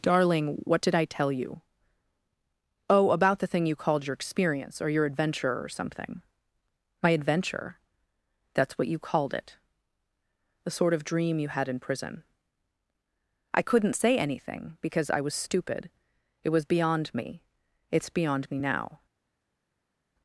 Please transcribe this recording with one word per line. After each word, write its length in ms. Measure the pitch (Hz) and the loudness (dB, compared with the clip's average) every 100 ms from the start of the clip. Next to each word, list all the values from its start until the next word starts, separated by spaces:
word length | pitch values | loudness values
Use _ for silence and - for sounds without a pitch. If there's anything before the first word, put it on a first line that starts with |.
"Darling 600 | - 180 180 165 147 147 | 4 4 4 2 0 -4
what 180 | - 165 | 0 2
did 140 | - | 4
I 100 | 175 | 2
tell 260 | 160 - 139 | 0 0 -2
you?" 300 | 135 127 165 _ _ _ _ _ _ _ _ _ _ _ _ - | 0 -6 -10 _ _ _ _ _ _ _ _ _ _ _ _ 2
"Oh 220 | 196 196 | 4 6
about 280 | 165 190 202 | 4 4 2
the 80 | 185 | 0
thing 180 | 175 165 | 0 0
you 80 | |
called 320 | 151 - 151 139 | 0 0 0 -2
your 60 | |
experience, 680 | 131 - - 175 139 - - | -8 -6 0 0 0 -6 -6
or 80 | 156 | -2
your 160 | 151 | 2
adventure, 560 | 151 139 156 151 131 120 | 0 0 -2 0 -2 -2
or 80 | 71 | -6
something." 520 | - - - - 180 _ _ _ _ _ _ _ _ | -8 -8 -8 -10 -12 _ _ _ _ _ _ _ _
"My 80 | 175 | 2
adventure?" 680 | 160 143 160 185 - - - _ _ _ _ _ _ _ | 2 2 0 -2 -8 -10 -16 _ _ _ _ _ _ _
"That's 260 | - 135 - | 0 0 0
what 80 | - | -2
you 120 | 160 | -2
called 340 | - 165 139 | 0 0 0
it. 240 | - - - _ _ _ _ _ _ _ _ _ _ | -4 -8 -20 _ _ _ _ _ _ _ _ _ _
The 80 | - | -10
sort 220 | - 175 | 0 0
of 100 | 165 | 0
dream 360 | 151 170 170 160 | 0 -2 0 -2
you 100 | 147 | -2
had 200 | 135 135 | -2 -4
in 100 | 127 | -4
prison. 440 | - 135 - - _ _ _ _ _ _ _ _ _ _ _ _ _ | -4 -6 -6 -12 _ _ _ _ _ _ _ _ _ _ _ _ _
I 80 | - | 0
couldn't 340 | - 240 202 | 4 2 2
say 220 | - 226 254 | 2 2 2
anything 600 | 143 139 - - - 160 | 0 -4 -8 -10 -12 -8
because 280 | 160 170 151 | -2 -2 0
I 100 | - | 0
was 140 | 143 | -2
stupid. 560 | - - 185 - - - _ _ _ _ _ | -4 -2 -2 -2 -8 -8 _ _ _ _ _
It 80 | - | 0
was 140 | 160 | 0
beyond 480 | 147 175 165 160 151 | 2 2 2 0 -2
me. 300 | - - 175 _ _ _ _ _ | -6 -8 -12 _ _ _ _ _
It's 180 | 160 - | -2 0
beyond 400 | 185 160 139 135 | -2 0 -2 -2
me 80 | 139 | -4
now." 420 | 139 85 55 - _ _ _ _ _ _ _ _ _ _ _ _ | -2 -2 -4 -14 _ _ _ _ _ _ _ _ _ _ _ _